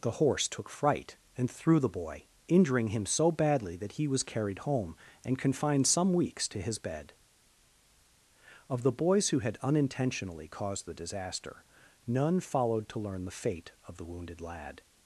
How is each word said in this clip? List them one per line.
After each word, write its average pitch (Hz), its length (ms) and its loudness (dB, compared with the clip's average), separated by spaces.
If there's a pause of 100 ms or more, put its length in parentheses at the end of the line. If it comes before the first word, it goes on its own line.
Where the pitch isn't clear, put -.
The - 100 0
horse - 360 2
took - 200 -8
fright - 500 -2 (200)
and 127 120 0
threw 165 300 4
the 131 100 2
boy, 82 360 -6 (220)
injuring 135 400 6
him 101 180 -2
so 160 260 4
badly 147 460 2
that 101 160 -8
he 151 140 -2
was 135 160 0
carried 101 360 -2
home, 113 380 -2 (260)
and 127 140 0
confined 139 480 2
some 185 260 4
weeks - 380 0
to 104 120 -6
his 107 180 -4
bed. 78 340 -8 (1500)
Of 123 160 -2
the 135 80 6
boys 185 380 2
who 147 100 2
had 107 220 -2
unintentionally 127 880 0
caused 98 380 -6
the 85 80 -10
disaster, 92 720 -8 (440)
none 143 320 2
followed 113 500 0
to - 100 -6
learn 95 260 -6
the 92 60 -8
fate 87 400 -6 (160)
of 85 100 -14
the 87 80 -10
wounded 85 360 -12
lad. 80 400 -12 (240)